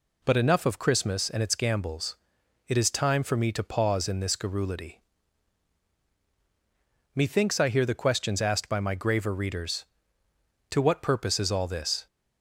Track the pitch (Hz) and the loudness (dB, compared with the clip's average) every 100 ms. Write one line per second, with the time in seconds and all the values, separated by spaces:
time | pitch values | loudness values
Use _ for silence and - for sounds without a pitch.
0 | _ _ - 123 123 175 - - - 131 | _ _ 0 2 4 4 2 0 0 2
1 | 104 95 - 110 110 - 117 107 87 80 | 0 -2 -2 -2 -2 0 0 0 -4 -6
2 | - - _ _ _ _ - 123 110 - | -10 -10 _ _ _ _ 0 2 2 0
3 | 143 139 135 120 117 107 107 - 107 98 | 2 2 2 2 2 0 -2 0 2 2
4 | 92 95 92 - 101 101 95 85 80 - | 0 -2 -2 -2 -2 -2 -2 -4 -10 -16
5 | _ _ _ _ _ _ _ _ _ _ | _ _ _ _ _ _ _ _ _ _
6 | _ _ _ _ _ _ _ _ _ _ | _ _ _ _ _ _ _ _ _ _
7 | _ 135 139 202 208 - 139 127 123 110 | _ -2 0 2 0 0 2 2 0 2
8 | 135 123 - 98 107 107 - 104 98 95 | 0 0 -2 0 0 0 -2 -4 -2 -2
9 | 110 110 104 98 98 90 85 - - _ | 0 0 0 -2 -4 -4 -6 -8 -10 _
10 | _ _ _ _ _ _ _ 147 139 165 | _ _ _ _ _ _ _ 2 2 0
11 | - 131 98 - 95 98 90 87 73 - | 0 0 0 -2 0 -2 -2 -4 -4 -6
12 | - _ _ _ | -8 _ _ _